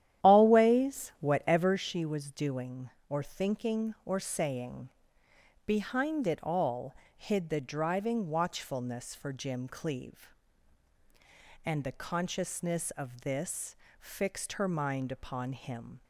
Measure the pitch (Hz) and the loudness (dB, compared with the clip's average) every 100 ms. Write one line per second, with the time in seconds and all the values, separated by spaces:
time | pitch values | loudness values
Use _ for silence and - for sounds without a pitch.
0 | _ _ 196 208 220 226 226 247 269 - | _ _ 10 10 10 10 8 6 2 -4
1 | - - 143 143 - 170 185 190 - 175 | -14 -4 0 2 4 4 4 2 -2 -4
2 | 156 151 143 - 147 127 127 127 123 _ | -2 -4 -6 -4 -4 -2 -6 -10 -12 _
3 | _ 143 143 - 196 208 233 220 220 214 | _ -4 -4 -2 -2 0 -2 -2 -4 -6
4 | - 190 - - 156 127 123 135 127 _ | -4 -4 -4 -2 -2 -2 -8 -10 -14 _
5 | _ _ _ - - _ - 214 202 254 | _ _ _ -20 -20 _ -2 -2 0 -2
6 | 294 311 202 151 - 180 147 123 131 - | 0 0 0 -2 -2 0 0 -2 -8 -14
7 | - _ - 202 165 151 127 147 160 190 | -20 _ -2 -2 0 -4 -4 -4 0 0
8 | 220 233 175 156 180 - - 131 123 120 | 0 -2 -2 0 -2 -4 -6 -6 -4 -6
9 | - - 143 131 139 127 127 - 165 131 | -10 -10 -10 -6 -6 -6 -8 -6 -6 -6
10 | 123 - - _ _ _ _ _ _ _ | -10 -18 -20 _ _ _ _ _ _ _
11 | - - - - - - - 151 131 - | -20 -20 -20 -20 -20 -10 -4 -2 -2 -8
12 | - 175 180 - 180 - 175 170 - - | -4 -2 -2 -4 -4 -4 -2 -2 -4 -6
13 | 135 123 143 135 180 - - - - - | -10 -6 -4 -2 -4 -8 -10 -14 -20 -20
14 | - - 196 - - - 196 165 143 135 | -18 -4 -4 -4 -10 -2 0 0 0 -2
15 | 131 131 - 127 127 135 - 117 117 123 | -4 -6 -8 -6 -6 -8 -8 -10 -10 -16